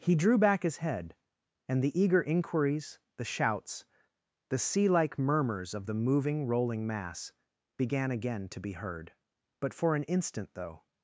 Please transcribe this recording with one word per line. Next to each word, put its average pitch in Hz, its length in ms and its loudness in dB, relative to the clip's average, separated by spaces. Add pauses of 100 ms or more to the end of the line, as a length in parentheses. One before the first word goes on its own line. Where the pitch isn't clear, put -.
He 180 140 4
drew 208 240 4
back 202 240 4
his 165 140 -2
head; 101 360 -4 (540)
and 131 160 2
the 143 160 0
eager 185 240 4
inquiries, 151 760 0 (200)
the 123 60 -6
shouts, - 640 -2 (640)
the 131 80 0
sea 202 320 2
like 165 300 2
murmurs 131 560 0
of 101 140 -6
the 107 60 -4
moving 139 520 0
rolling 117 420 0
mass 95 460 -6 (420)
began 135 340 -2
again 113 380 -4
to - 140 -10
be 101 100 -6
heard 87 420 -8 (460)
but 139 140 -2
for 165 200 0
an 147 100 0
instant 165 500 -4
though. 85 300 -10 (200)